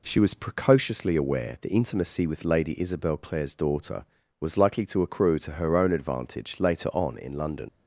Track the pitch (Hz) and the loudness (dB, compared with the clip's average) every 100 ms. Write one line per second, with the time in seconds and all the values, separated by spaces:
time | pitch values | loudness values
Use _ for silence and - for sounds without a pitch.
0 | - 110 101 - - - - 135 - 113 | 0 2 2 2 -10 0 6 6 6 -2
1 | 92 82 69 67 58 62 - 104 117 104 | 0 0 2 -2 -4 -8 0 0 2 -2
2 | 85 - 82 76 85 82 78 - 90 87 | -2 -2 -2 -2 0 0 0 -4 -4 -2
3 | 82 76 - 80 71 - 76 73 - 50 | -2 -2 -4 -6 -6 -2 -2 -2 -4 -10
4 | - _ _ _ 80 98 98 - 104 98 | -12 _ _ _ -4 4 4 4 -2 0
5 | 87 - 92 78 - 76 80 85 92 85 | -2 2 2 2 -2 -4 2 2 2 0
6 | 69 64 62 - - - 90 85 - - | -2 -6 -6 -10 -12 0 0 0 -2 -2
7 | 80 52 65 71 78 71 52 _ | -2 -4 -10 -6 -6 -6 -10 _